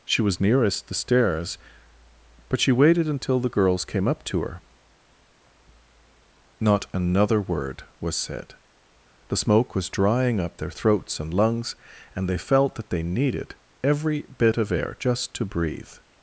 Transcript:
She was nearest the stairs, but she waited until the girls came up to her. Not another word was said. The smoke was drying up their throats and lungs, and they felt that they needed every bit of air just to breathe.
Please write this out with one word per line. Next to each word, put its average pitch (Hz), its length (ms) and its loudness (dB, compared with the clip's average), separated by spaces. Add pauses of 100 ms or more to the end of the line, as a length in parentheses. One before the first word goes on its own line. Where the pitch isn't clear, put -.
She - 160 -2
was 104 180 2
nearest 110 480 2
the - 60 -10
stairs, 92 640 0 (920)
but 127 100 -2
she - 120 2
waited 156 360 4
until 135 320 -2
the 123 100 -2
girls 92 360 2
came 98 220 -2
up 147 180 -4
to 87 160 -2
her. - 200 -8 (2000)
Not 104 340 2
another 95 480 2
word 76 420 -4 (160)
was 82 160 -4
said. - 400 -10 (720)
The 104 80 -2
smoke 107 360 2
was 95 160 -2
drying 113 500 0
up 85 200 -4
their 80 140 -6
throats - 480 0
and 82 140 -6
lungs, 113 420 0 (400)
and 95 140 -2
they 92 80 0
felt 135 380 0
that - 140 -10
they 82 140 -2
needed 98 520 -4 (280)
every 147 400 -2
bit - 340 0
of 104 160 0
air - 260 -2
just - 360 -4
to 113 100 -4
breathe. 82 480 -4 (300)